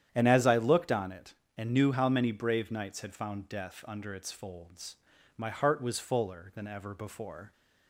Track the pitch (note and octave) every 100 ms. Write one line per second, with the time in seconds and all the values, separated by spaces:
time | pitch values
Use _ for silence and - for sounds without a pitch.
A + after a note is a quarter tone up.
0 | _ A#2+ A#2+ B2+ B2 A#2 A2+ F3 - A2+
1 | F#2+ F#2 - _ _ - A2+ B2+ C#3 C3
2 | C3 C3 A#2+ G#2 A#2 A2+ G#2 A2 G2 -
3 | G#2 - G#2+ G2+ F#2 G#2 F#2 - - G#2
4 | G#2 F#2+ - - G2+ F2 E2+ F2+ - -
5 | _ _ _ - A2 - C#3+ D3+ B2 A#2
6 | - B2+ G2+ F2 F#2+ A2 G#2 G2+ G#2 G2+
7 | G#2+ - G#2 D#2 G#2 _ _ _